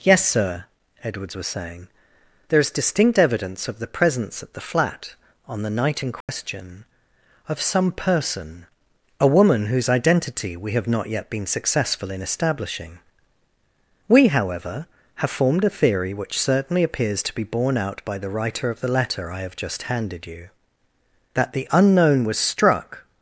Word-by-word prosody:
"Yes, 190 0 +7
sir," 95 -6 0 0.4
Edwards 95 -2 -8
was - - -6
saying. 85 +1 -9 0.6
"There 155 -2 +5
is 145 - +2
distinct 220 0 +3
evidence 105 - +1
of - - -8
the 115 - -7
presence 130 - 0
at - - -18
the - - -11
flat - - -3 0.3
on 105 - -8
the 105 - -4
night 135 +5 -1
in 125 - -4
question 95 -1 -10 0.6
of 155 -1 -5
some 185 -2 +2
person 90 - -3 0.5
a 140 - +5
woman 140 - +6
whose 125 +2 0
identity 125 - +1
we 105 +5 -7
have 120 - -1
not 110 -3 -2
yet 110 +1 -6
been 105 -4 -6
successful 95 +3 0
in 95 0 -8
establishing. 95 - -4 1.1
We, 250 +3 +9
however, 115 - -3 0.3
have 145 - -3
formed 140 +9 +1
a 205 - 0
theory 95 -2 +2
which 100 -1 -4
certainly 135 +6 +1
appears 115 - -1
to - - -3
be 115 - -5
borne 120 +5 -1
out 100 -4 -4
by 100 -2 -5
the 100 0 -7
writer 110 +3 -3
of 115 0 -8
the 125 -1 -2
letter 110 -9 -1
I 95 - -8
have 95 -1 -9
just - - -6
handed 100 -9 -5
you." 85 +2 -15 0.8
"That - - 0
the 135 - -4
unknown 170 -8 +6
was 110 -1 -2
struck - - +2
115 Hz, 165 wpm, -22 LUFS, 95-145 Hz, 1.1 s, We